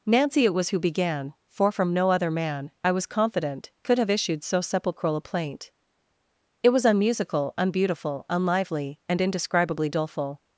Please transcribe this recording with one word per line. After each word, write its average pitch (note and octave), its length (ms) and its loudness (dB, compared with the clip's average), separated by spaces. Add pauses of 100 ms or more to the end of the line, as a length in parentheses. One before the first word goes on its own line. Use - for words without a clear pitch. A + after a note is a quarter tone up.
Nancy C4 400 4
it G3 80 4
was F3+ 160 0
who F#3 100 -2
began, D#3+ 560 -2 (120)
for G3+ 240 0
from F3+ 240 0
no F#3 160 2
other F3+ 220 2
man, D#3 400 -4 (140)
I F#3 80 2
was F#3 120 -2
confident, F#3 680 -2 (120)
could A#3+ 140 2
have A3+ 120 0
issued F3 360 -2
so F3+ 160 0
sepulchral F3 560 -2
a D3+ 40 -4
plaint. D3+ 500 -6 (920)
It A#3+ 60 8
was B3 160 4
unmusical, G3+ 720 2
unbeautiful, F3+ 720 -2
unlively, F3 800 -2
and F3 100 0
indescribably E3+ 680 0
doleful. D3 520 -4 (160)